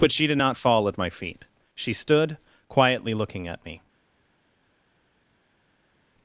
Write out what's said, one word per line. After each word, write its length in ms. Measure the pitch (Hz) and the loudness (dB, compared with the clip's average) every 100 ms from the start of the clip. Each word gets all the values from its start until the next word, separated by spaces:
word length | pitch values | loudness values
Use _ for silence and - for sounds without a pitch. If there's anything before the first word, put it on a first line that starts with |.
But 100 | 156 | 2
she 140 | - | 2
did 140 | 156 143 | 0 2
not 180 | 135 123 | 0 2
fall 320 | 127 113 101 | 2 4 2
at 80 | 95 | -2
my 140 | 90 | -6
feet; 340 | - 90 - - _ _ | -6 -12 -12 -20 _ _
she 180 | - - | -10 -6
stood 460 | 107 - 151 156 156 _ _ _ | -6 2 2 2 -6 _ _ _
quietly 420 | - 127 127 113 | 2 4 2 -4
looking 340 | 110 104 98 85 | -4 -4 -6 -10
at 160 | 82 85 | -10 -12
me. 160 | 80 _ _ _ _ _ _ _ _ _ _ _ _ _ _ _ _ _ _ _ _ _ _ _ _ | -18 _ _ _ _ _ _ _ _ _ _ _ _ _ _ _ _ _ _ _ _ _ _ _ _